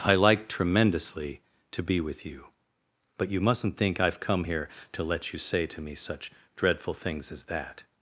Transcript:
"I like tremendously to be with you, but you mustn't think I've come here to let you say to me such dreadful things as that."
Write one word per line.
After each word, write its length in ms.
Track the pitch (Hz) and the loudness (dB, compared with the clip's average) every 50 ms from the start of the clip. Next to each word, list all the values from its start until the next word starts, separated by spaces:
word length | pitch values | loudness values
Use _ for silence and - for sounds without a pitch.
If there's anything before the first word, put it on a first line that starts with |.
| - | 6
"I 120 | 92 98 | 6 6
like 320 | 92 98 107 107 - - | 8 8 6 6 6 2
tremendously 920 | - - - 92 87 90 107 113 107 85 80 - - - 80 76 71 71 - _ _ _ _ _ _ | -8 -2 0 2 4 6 6 6 6 4 2 -2 -4 -6 -6 -8 -8 -8 -12 _ _ _ _ _ _
to 100 | - - | -8 -6
be 180 | 85 90 95 87 | -2 0 0 0
with 240 | 78 76 73 - - | 0 -2 -6 -8 -10
you, 240 | 80 69 65 67 - _ _ _ _ _ _ _ _ _ _ _ _ _ | -12 -12 -12 -18 -20 _ _ _ _ _ _ _ _ _ _ _ _ _
but 120 | - 98 95 | -4 -2 0
you 100 | 98 92 | 0 2
mustn't 360 | 95 113 123 - - 101 85 | 4 2 2 2 0 -2 0
think 240 | - 104 98 87 - | 2 0 0 2 0
I've 200 | 92 87 - - | -2 -2 -2 -4
come 260 | - - 101 92 87 | -2 0 0 0 0
here 260 | 87 82 78 73 - - - - _ | -2 -2 -4 -4 -8 -12 -20 -18 _
to 100 | - - | -8 -6
let 300 | 82 80 85 82 - - | -4 -4 -4 -4 -4 -8
you 80 | - 80 | -10 -8
say 260 | - - - 90 82 | -6 -2 -2 -2 -2
to 160 | 78 - - | -4 -6 -10
me 140 | 78 76 73 | -10 -10 -8
such 340 | - - - 80 71 - - - - _ _ _ | -8 -8 -8 -8 -10 -10 -16 -16 -20 _ _ _
dreadful 400 | - - 90 82 - - - 82 | 0 2 2 2 0 -2 -8 -8
things 380 | - - 90 78 73 67 - | -4 -4 -6 -6 -4 -8 -10
as 140 | - 60 - | -12 -14 -8
that." 360 | - 85 78 71 - - - - _ _ _ | -6 -6 -6 -6 -8 -14 -20 -20 _ _ _